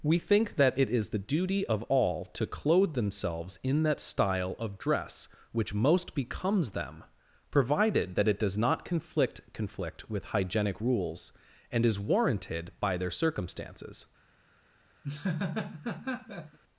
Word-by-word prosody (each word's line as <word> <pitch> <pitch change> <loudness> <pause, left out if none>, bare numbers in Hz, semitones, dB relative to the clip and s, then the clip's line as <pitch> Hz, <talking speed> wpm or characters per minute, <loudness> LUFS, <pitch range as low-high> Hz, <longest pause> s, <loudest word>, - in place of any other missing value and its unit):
We 155 +3 +5
think 205 +5 +3
that 130 -2 +5
it 135 - +5
is 110 -5 0
the 105 - -1
duty 180 - 0
of 110 -2 0
all 130 -1 +2
to - - -2
clothe 170 +2 +3
themselves 95 -6 -1
in 140 +4 +2
that 150 -2 +2
style 95 -1 +1
of 105 -4 -5
dress - - -1 0.2
which 110 -2 -1
most 155 - +3
becomes 160 - 0
them, - - -6 0.5
provided 145 - +3
that 105 +3 +2
it 105 -1 +4
does 100 -3 0
not 125 +9 +2
conflict 170 -3 0
conflict - - -6
with 105 -3 -4
hygienic 105 +1 0
rules, 100 -9 -1 0.4
and 115 0 +2
is 110 -4 +3
warranted 100 - 0
by 95 -3 +1
their 90 0 -2
circumstances. 160 - -3
115 Hz, 130 wpm, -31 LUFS, 100-155 Hz, 0.5 s, We